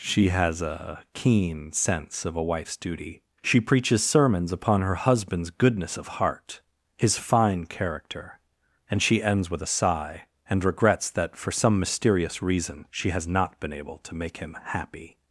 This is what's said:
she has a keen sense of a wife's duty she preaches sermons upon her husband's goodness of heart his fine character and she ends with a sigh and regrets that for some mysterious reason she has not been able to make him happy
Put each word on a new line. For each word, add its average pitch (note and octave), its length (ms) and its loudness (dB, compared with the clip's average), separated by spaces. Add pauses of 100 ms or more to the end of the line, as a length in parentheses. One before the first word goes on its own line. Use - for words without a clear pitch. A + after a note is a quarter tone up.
she G2+ 260 4
has F2 340 0
a D#2+ 500 -8
keen E2+ 600 0
sense - 520 -4
of E2 120 -4
a E2 60 -2
wife's E2 340 -4
duty D#2+ 440 -10 (220)
she - 160 4
preaches B2 420 4
sermons F#2 520 4
upon G2 280 2
her F#2+ 140 0
husband's F#2 560 0
goodness A2 460 2
of - 260 -12
heart - 380 -4 (360)
his - 220 2
fine G2+ 460 2
character E2+ 760 -8 (500)
and G2 140 0
she A2 180 4
ends G2+ 300 0
with D2+ 100 -4
a D#2+ 120 -6
sigh D#2+ 540 -2 (220)
and F#2+ 140 0
regrets F#2+ 480 2
that E2+ 240 -4
for - 160 -6
some G#2 300 2
mysterious F#2 600 0
reason F2 500 -2
she - 180 -4
has E2+ 180 -2
not F#2 320 0
been D2+ 140 -8
able D2 240 -12
to - 160 -16
make E2 240 -8
him D#2+ 180 -12 (100)
happy - 520 -10 (140)